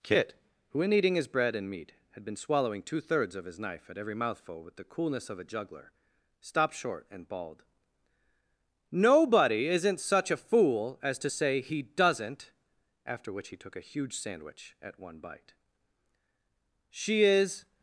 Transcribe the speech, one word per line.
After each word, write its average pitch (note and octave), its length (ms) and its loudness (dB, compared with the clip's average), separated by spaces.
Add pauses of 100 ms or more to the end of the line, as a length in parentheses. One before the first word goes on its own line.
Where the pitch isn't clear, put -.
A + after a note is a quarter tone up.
Kit, - 320 2 (340)
who C#3+ 120 -2
in G3 120 2
eating F#3 220 4
his D3+ 120 0
bread A#2+ 280 0
and G2 140 -6
meat F#2+ 240 -10 (180)
had G#2+ 140 -18
been G#2+ 100 -8
swallowing A#2+ 480 -2
two D#3 180 -6
thirds A#2+ 340 -2
of F#2 100 -8
his F2 140 -12
knife F#2 300 -10
at E2+ 80 -12
every G#2 180 -8
mouthful G#2 480 -6
with E2+ 120 -18
the - 80 -16
coolness D3+ 460 -4
of G2 100 -10
a F2+ 60 -12
juggler, F2 460 -12 (480)
stopped - 340 0
short G2+ 380 -8
and F2+ 180 -16
bawled, E2+ 340 -10 (1300)
"Nobody F#3+ 760 6
isn't F3+ 320 0
such F#3+ 320 0
a D#3 60 2
fool C3 680 2
as C3+ 160 -2
to D3 100 -4
say C#3 340 0
he D3+ 200 -4
doesn't," C3+ 720 0 (520)
after A#2 280 -8
which G2 160 -8
he F#2+ 80 -14
took - 180 -18
a F2 160 -14
huge C#3 260 -6
sandwich D#2 640 -12
at - 180 -14
one E2+ 200 -14
bite. D#2+ 340 -16 (1400)
"She G#3+ 340 2
is G3 420 4 (180)